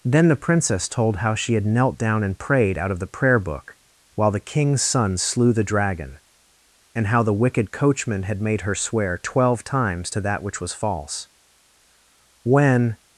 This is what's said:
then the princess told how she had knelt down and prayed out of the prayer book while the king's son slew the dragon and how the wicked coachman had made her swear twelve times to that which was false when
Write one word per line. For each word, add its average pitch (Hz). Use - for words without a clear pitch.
then 151
the 147
princess 156
told 110
how 110
she -
had 107
knelt 117
down 110
and 95
prayed 107
out 92
of 90
the 92
prayer 127
book 73
while 107
the 104
king's 143
son 101
slew 120
the 110
dragon 95
and 113
how 117
the 107
wicked 110
coachman 123
had 98
made 107
her 98
swear 98
twelve 123
times 98
to 107
that 101
which 98
was 87
false 87
when 123